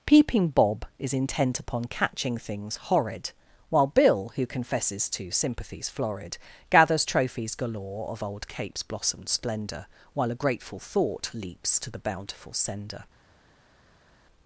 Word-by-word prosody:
Peeping 270 - +7
Bob 110 -6 +3
is 135 -1 -3
intent 135 -1 +1
upon 120 -2 -5
catching 120 0 -1
things 105 -1 -7
horrid; - - 0 0.4
While 135 - +5
Bill, 115 -6 +5
who 130 - 0
confesses 120 -5 -1
to 95 -3 -4
sympathies 125 - -2
florid, - - -5 0.3
Gathers 160 -1 +8
trophies 120 -3 0
galore 110 -4 -6
of 115 -2 -9
old 100 0 -7
Cape's - - -6
blossomed - - -2
splendour, 110 -4 -2 0.3
While 120 -1 0
a 120 - -9
grateful 135 -5 -2
thought - - -1
leaps 95 -7 0
to - - -7
the - - -11
bountiful 95 +1 -7
Sender. 105 +1 -3
115 Hz, 135 wpm, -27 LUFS, 105-135 Hz, 0.4 s, Gathers